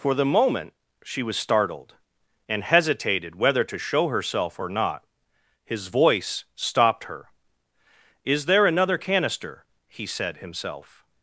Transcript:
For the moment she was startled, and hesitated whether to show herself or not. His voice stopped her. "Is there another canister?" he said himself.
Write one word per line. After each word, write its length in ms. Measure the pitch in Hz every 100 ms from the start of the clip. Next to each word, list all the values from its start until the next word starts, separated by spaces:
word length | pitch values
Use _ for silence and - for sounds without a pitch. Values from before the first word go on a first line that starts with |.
For 140 | 139
the 100 | 131
moment 480 | 139 180 262 110 78 _ _ _
she 180 | - -
was 160 | 113 -
startled, 560 | - 110 98 76 65 _ _ _ _ _ -
and 140 | 107
hesitated 720 | 98 170 156 139 110 95 85
whether 280 | 85 123 127
to 120 | 110 101
show 300 | - 143 165
herself 500 | 113 - 110 87 -
or 100 | 90
not. 360 | 101 98 73 _ _ _ _ _ _
His 260 | _ 113 90
voice 580 | 120 160 107 - - -
stopped 480 | - - 131 117 113 -
her. 220 | 76 69 _ _ _ _ _ _ _ _ _
"Is 200 | 123 147
there 200 | 143 196
another 320 | 196 165 185 180
canister?" 680 | - 190 135 - 82 67 _ _ _
he 180 | - 101
said 300 | - 92 80
himself. 680 | 92 82 92 71 - - _ _